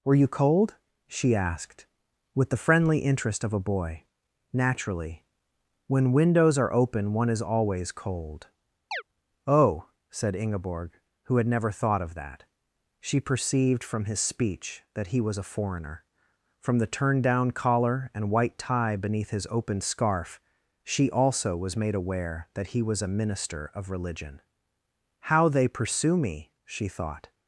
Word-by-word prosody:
"Were 140 +1 +5
you 140 0 +7
cold?" 155 - +3 0.3
she 125 -5 +2
asked, 85 -6 -4 0.5
with 135 -2 +2
the 130 - 0
friendly 160 +2 +5
interest 130 -6 0
of 110 -2 -2
a 105 - +1
boy. 85 -6 -4 0.5
"Naturally. 100 -11 -2 0.6
When 130 -1 +3
windows 160 +1 +6
are 130 - +2
open 115 -4 +1
one 120 +2 +2
is 115 -1 0
always 105 -6 -1
cold." 80 -5 -9 1.0
"Oh!" - - +5 0.2
said 100 - -2
Ingeborg, 90 -5 -5 0.3
who 125 - +1
had 120 -1 +3
never 115 -2 +1
thought 105 0 0
of 85 -1 -8
that. 70 -4 -13 0.5
She 140 - 0
perceived 130 -1 +1
from 110 -3 -4
his 110 -1 -4
speech - - -2
that 105 -4 -5
he 125 - +1
was 105 -2 -2
a - - -5
foreigner. 90 -6 -7 0.6
From 125 -2 +1
the 110 - +1
turned 135 +4 +1
down 125 -1 +3
collar 120 +1 +1
and 105 -1 -4
white 115 +2 +1
tie 115 -4 0
beneath 105 +2 -3
his 100 -6 -3
open 105 -3 -2
scarf - - -2 0.4
she 135 -3 +2
also 125 -8 +2
was 95 +2 -5
made 105 -1 -1
aware 90 -3 -5
that 100 -1 -6
he 120 - -1
was 110 -2 -1
a - - -2
minister 100 -7 -4
of 100 -2 -9
religion. 80 -6 -8 0.8
"How 160 +1 +5
they 130 -4 +3
pursue 150 +10 +1
me," 80 - -3
she - - -5
thought. - - -9
110 Hz, 155 wpm, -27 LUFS, 95-130 Hz, 1.0 s, you